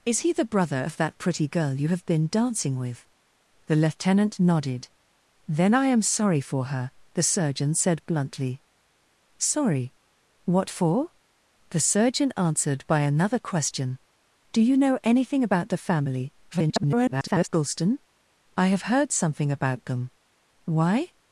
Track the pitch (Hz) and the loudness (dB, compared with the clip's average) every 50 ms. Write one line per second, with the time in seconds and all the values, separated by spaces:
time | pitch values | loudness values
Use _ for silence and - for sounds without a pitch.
0 | _ 240 233 - - 339 330 - 302 226 - 196 180 147 139 131 131 160 - - | _ -2 -2 0 0 0 0 0 -2 0 2 0 0 2 0 -4 -4 -4 -2 -2
1 | 165 151 - _ - 185 160 - 156 143 - 175 160 139 135 135 143 156 185 175 | -2 -2 -2 _ -4 -2 0 0 -2 -2 0 -2 0 0 -2 -2 0 -2 -2 -2
2 | _ - 175 156 160 156 - 214 233 254 226 - - 143 131 127 127 123 120 - | _ -2 0 0 0 0 0 0 0 0 -2 -4 -4 -4 -4 -4 -6 -8 -8 -10
3 | - _ _ _ _ _ _ _ _ _ _ _ _ - 160 156 160 156 - _ | -16 _ _ _ _ _ _ _ _ _ _ _ _ 0 2 2 2 2 0 _
4 | - 185 190 202 208 208 - - 180 175 170 160 147 135 127 123 - - _ _ | 0 2 4 4 2 0 0 2 2 4 4 2 0 -2 -6 -8 -10 -16 _ _
5 | _ _ _ _ _ _ _ _ _ - 156 151 175 202 226 262 269 269 262 226 | _ _ _ _ _ _ _ _ _ -6 0 2 4 4 4 4 4 2 2 2
6 | 196 - - - 214 202 170 143 135 - 151 135 127 131 139 127 123 131 _ - | 2 0 -2 0 0 2 0 0 -2 -2 -4 -4 -4 -4 -4 -6 -6 -8 _ -18
7 | - _ _ 175 160 - - 208 170 143 135 - 143 143 160 - - 190 170 147 | -20 _ _ -2 0 0 0 0 0 -2 -2 -2 -2 -2 0 0 2 0 0 0
8 | _ - 170 151 135 139 - - 135 127 127 - _ _ _ _ _ _ _ _ | _ -4 -2 -2 -2 -4 -6 -6 -6 -6 -6 -8 _ _ _ _ _ _ _ _
9 | _ _ _ _ _ _ _ _ - - - 302 294 226 151 131 123 127 _ _ | _ _ _ _ _ _ _ _ -4 -2 0 0 0 2 0 0 -2 -6 _ _
10 | _ _ _ _ _ _ _ _ _ - 175 190 190 - - - 185 160 165 240 | _ _ _ _ _ _ _ _ _ 0 0 0 0 -2 -4 -2 0 2 2 0
11 | 302 349 _ _ _ _ _ _ _ _ _ _ _ _ - 160 - - - 202 | -2 -4 _ _ _ _ _ _ _ _ _ _ _ _ -2 -2 0 0 2 2
12 | 226 262 247 - 294 262 - - 180 165 156 - - 151 139 139 - - 165 151 | 2 2 2 0 -2 -2 0 0 -2 0 0 -2 -2 -2 -4 -4 -2 0 0 2
13 | 147 143 143 147 180 214 254 226 - - - 165 139 - - - 135 127 131 - | 2 2 2 2 2 0 0 -4 -4 -2 -4 -2 -2 -2 -4 -6 -6 -6 -6 -10
14 | _ _ _ _ _ _ _ _ _ _ - 226 220 247 269 269 277 269 262 - | _ _ _ _ _ _ _ _ _ _ 0 2 2 4 4 4 4 2 2 0
15 | - 220 240 262 254 - 285 269 254 190 208 175 170 - 185 165 - - 180 151 | 2 2 2 2 2 0 0 0 2 2 2 0 2 -2 -4 -4 -2 -2 0 0
16 | 143 139 131 131 127 143 _ _ - - - 170 165 156 - - - 143 226 240 | 0 -2 -2 -4 -6 -8 _ _ -20 -6 -2 0 0 0 0 0 0 2 2 2
17 | 247 254 - - - - 202 170 185 - - 165 147 - - - 165 190 254 - | 2 2 0 -2 -2 0 0 0 0 0 0 -2 -2 -2 -4 -2 0 0 0 -2
18 | _ _ _ _ _ _ _ _ _ _ _ - 185 190 196 185 - 185 233 269 | _ _ _ _ _ _ _ _ _ _ _ 0 2 2 2 0 0 0 0 0
19 | 294 269 - - 185 165 147 - 151 143 143 - 139 131 131 123 _ - 127 123 | 0 0 -2 -2 -2 -2 0 -2 -2 -2 -2 -2 -2 -2 -2 -4 _ -6 -6 -6
20 | 123 127 _ _ _ _ _ _ _ _ _ _ _ - 160 156 160 170 202 254 | -6 -8 _ _ _ _ _ _ _ _ _ _ _ -2 0 2 2 2 2 0
21 | 349 - _ _ _ _ | -2 -6 _ _ _ _